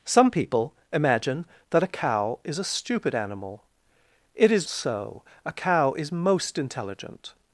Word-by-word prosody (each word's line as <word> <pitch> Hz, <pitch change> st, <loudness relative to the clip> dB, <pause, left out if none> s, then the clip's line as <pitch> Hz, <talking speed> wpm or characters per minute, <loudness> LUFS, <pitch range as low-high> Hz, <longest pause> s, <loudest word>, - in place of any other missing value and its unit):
Some 250 Hz, +1 st, +7 dB
people 130 Hz, -, -1 dB, 0.2 s
imagine 140 Hz, 0 st, +1 dB, 0.2 s
that 165 Hz, 0 st, +4 dB
a 185 Hz, -, -3 dB
cow 110 Hz, +2 st, -1 dB
is 155 Hz, -, -6 dB
a 195 Hz, -, -3 dB
stupid 225 Hz, -, -2 dB
animal. 100 Hz, -3 st, -6 dB, 0.7 s
It 220 Hz, 0 st, +6 dB
is 200 Hz, -8 st, +3 dB
so, -, -, -5 dB, 0.2 s
a -, -, -5 dB
cow 165 Hz, -7 st, +2 dB
is 155 Hz, 0 st, -6 dB
most 180 Hz, 0 st, +1 dB
intelligent. 100 Hz, -9 st, -8 dB
150 Hz, 145 wpm, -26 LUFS, 115-185 Hz, 0.7 s, Some